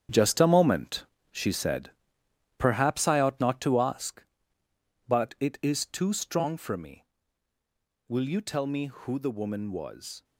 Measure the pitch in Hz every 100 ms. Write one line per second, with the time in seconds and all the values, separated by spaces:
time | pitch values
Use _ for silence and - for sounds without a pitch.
0 | - 113 107 - 165 175 170 82 58 -
1 | - _ _ - 104 - 82 65 - _
2 | _ _ _ _ _ _ 127 113 139 -
3 | - 147 135 - 123 131 151 123 131 -
4 | - - _ _ _ _ _ _ _ _
5 | - 120 113 - 139 - 143 147 - -
6 | 185 208 - 170 151 160 - 95 76 65
7 | _ _ _ _ _ _ _ _ _ _
8 | _ 120 131 190 208 151 139 143 143 -
9 | - 135 135 104 104 104 104 90 69 53
10 | - - _